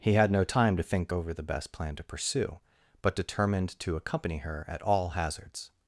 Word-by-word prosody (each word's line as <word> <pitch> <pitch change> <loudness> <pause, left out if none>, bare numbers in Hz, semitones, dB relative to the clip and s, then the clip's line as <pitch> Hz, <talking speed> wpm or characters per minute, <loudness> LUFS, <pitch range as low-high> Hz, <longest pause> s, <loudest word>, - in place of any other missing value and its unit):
He 110 - +5
had 105 -1 +7
no 100 -1 +5
time 110 -1 +5
to 85 - +1
think 90 -2 -1
over 85 -2 -2
the 80 - -9
best 80 +1 -5
plan 75 -2 -6
to 85 - -11
pursue, - - -1 0.4
but - - +2
determined 95 -3 0
to 85 -4 -1
accompany 80 +1 -3
her 75 0 -7
at - - -7
all 95 -3 +3
hazards. 80 -3 -5
90 Hz, 205 wpm, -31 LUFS, 80-100 Hz, 0.4 s, had